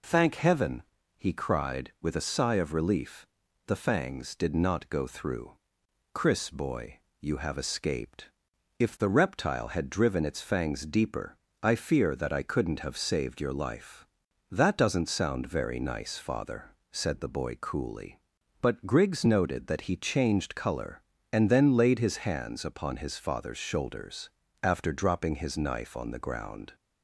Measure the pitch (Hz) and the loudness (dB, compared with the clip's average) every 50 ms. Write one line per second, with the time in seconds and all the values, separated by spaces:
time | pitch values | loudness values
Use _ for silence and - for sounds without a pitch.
0 | - - - 170 170 156 - - - 170 180 143 104 69 62 58 - _ _ _ | -2 4 4 4 4 4 2 4 4 4 4 4 2 -2 -2 -6 -10 _ _ _
1 | _ _ _ _ - 95 80 - - - 95 76 71 67 64 67 65 - _ _ | _ _ _ _ -2 -2 -2 -2 0 0 0 0 2 -2 -4 -6 -8 -10 _ _
2 | - 82 - 82 - - - - 131 120 113 98 85 73 78 80 80 92 104 76 | -4 -2 -2 -2 -4 -2 0 0 2 2 2 2 0 0 0 0 2 2 2 0
3 | 64 - - - - _ _ _ _ _ _ _ _ - 101 - - - 113 87 | 0 -6 -14 -20 -20 _ _ _ _ _ _ _ _ -4 -4 -2 0 0 0 0
4 | 65 64 67 65 62 - - _ 85 82 73 82 87 92 90 - - _ - 71 | -2 -4 -6 -8 -10 -12 -4 _ -2 0 2 2 2 2 2 -2 -4 _ -4 -4
5 | 65 - - - - 76 62 57 60 - - _ _ _ _ _ _ _ _ _ | -4 -4 -8 -6 -6 -4 -4 -6 -8 -14 -20 _ _ _ _ _ _ _ _ _
6 | _ _ _ - - 165 107 - - - - - 71 67 62 60 57 - - _ | _ _ _ 0 2 2 2 2 -2 -8 -6 -6 -4 -4 -4 -6 -10 -12 -16 _
7 | _ _ _ _ - 76 76 71 78 73 65 71 69 - - - - 78 69 60 | _ _ _ _ -4 -4 -4 -2 -2 -4 -4 -4 -4 -6 -6 -4 -2 -2 -2 -2
8 | 57 - _ - - - _ _ _ _ _ _ _ _ _ _ 120 110 - - | -6 -10 _ -20 -20 -20 _ _ _ _ _ _ _ _ _ _ 0 0 2 0
9 | 107 98 98 139 185 190 - - - 78 67 62 57 57 - 85 76 67 - 95 | 0 4 6 4 4 4 0 -4 -2 -2 -2 -2 -6 -4 -4 -4 -4 -2 2 2
10 | 113 117 95 85 78 73 - - - - 107 92 85 78 71 67 76 78 76 110 | 2 4 4 2 0 0 -4 -6 -4 -2 0 0 2 0 -2 -4 -6 0 2 2
11 | 110 - - - - - - _ _ _ _ _ - 110 117 - - - 165 147 | 2 2 0 -8 -8 -8 -14 _ _ _ _ _ 2 2 2 2 2 2 4 4
12 | 104 80 67 67 76 71 73 71 69 - - 131 101 82 76 71 - 69 64 - | 4 2 2 0 -2 -2 -2 -2 -4 0 0 0 2 2 -2 -2 -4 -8 -6 -4
13 | - - - 80 67 62 - - 73 67 67 69 73 64 57 60 - - - - | -4 0 0 0 0 -2 -4 -4 -4 -4 -2 -2 -4 -4 -6 -8 -14 -18 -20 -20
14 | - _ _ _ _ _ _ _ _ _ - 95 147 196 202 - 123 104 - 90 | -20 _ _ _ _ _ _ _ _ _ 2 4 4 4 4 4 2 4 4 0
15 | 80 - - - 92 73 67 64 62 - - 76 58 58 62 62 65 67 58 55 | 0 0 0 -2 -2 -2 0 -4 -6 -2 -2 -2 -2 -2 -4 -4 -4 -4 -4 -6
16 | 53 - - - - - 65 57 52 - 58 53 - - _ _ _ _ - - | -8 -10 -12 -10 -6 -6 -6 -6 -6 -8 -10 -12 -12 -16 _ _ _ _ -8 -4
17 | - 82 71 - - 64 - 71 64 60 58 - - - - 71 64 58 53 52 | -2 -2 -2 -2 -6 -6 -4 -4 -4 -4 -6 -8 -8 -6 -4 -4 -4 -6 -8 -10
18 | 50 50 - _ _ _ _ _ _ _ _ _ - 120 110 - - 92 110 156 | -12 -14 -16 _ _ _ _ _ _ _ _ _ 0 0 0 0 -2 4 6 6
19 | 202 196 175 - - 117 110 101 87 67 67 60 - - 78 - - - 90 - | 6 4 2 2 4 6 6 6 4 2 -2 -6 -4 -4 -4 -4 -2 -4 -4 -4
20 | - - - 139 127 113 104 95 - - - - - 110 82 64 50 50 - - | -4 -2 2 2 4 6 4 4 2 -2 -10 -4 -2 -2 -2 -2 -6 -10 -12 -16
21 | _ _ _ _ _ _ - 110 110 98 123 131 143 143 131 117 117 123 127 113 | _ _ _ _ _ _ 4 4 6 6 8 8 8 8 6 6 6 6 4 4
22 | 117 101 - - - - 82 69 58 55 57 - - 76 - - - 69 62 58 | 2 0 -2 -2 -4 -2 -2 -2 -4 -6 -8 -8 -8 -8 -8 -4 -4 -4 -4 -4
23 | 71 71 - - - 80 69 58 - 62 57 - - - - 82 67 57 - 52 | -6 -8 -8 -6 -4 -4 -4 -2 -4 -8 -10 -8 -6 -2 -2 -2 -2 -2 -6 -10
24 | 50 - - - - - _ _ _ _ _ _ - 95 87 - - 90 71 - | -12 -12 -12 -14 -14 -16 _ _ _ _ _ _ 0 0 0 2 0 -4 -2 2
25 | 98 95 87 - - 82 76 - - 71 - 80 76 69 62 57 58 - - 64 | 2 2 2 2 0 0 0 0 -4 -4 -2 0 0 0 0 -4 -6 -8 -8 -8
26 | 60 58 60 60 - 67 62 57 53 50 52 52 50 - - _ _ _ _ _ | -6 -6 -6 -6 -6 -6 -6 -4 -6 -8 -10 -12 -14 -16 -18 _ _ _ _ _